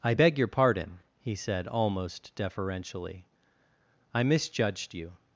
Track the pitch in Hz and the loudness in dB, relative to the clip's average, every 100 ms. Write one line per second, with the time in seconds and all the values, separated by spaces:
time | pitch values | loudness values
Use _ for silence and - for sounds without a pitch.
0 | 120 117 165 143 117 - 131 95 82 90 | 2 6 4 6 0 4 4 4 -4 -12
1 | _ _ 120 101 - 92 90 117 110 95 | _ _ -8 -6 -4 -4 -2 0 0 0
2 | 90 - - - 98 - 95 92 90 92 | -4 -8 -16 -6 -6 -4 -6 -6 -8 -10
3 | 87 92 - _ _ _ _ _ _ _ | -10 -12 -18 _ _ _ _ _ _ _
4 | _ 117 127 156 - - 107 95 - 85 | _ 0 2 2 0 0 0 -2 -12 -10
5 | 82 90 _ | -12 -14 _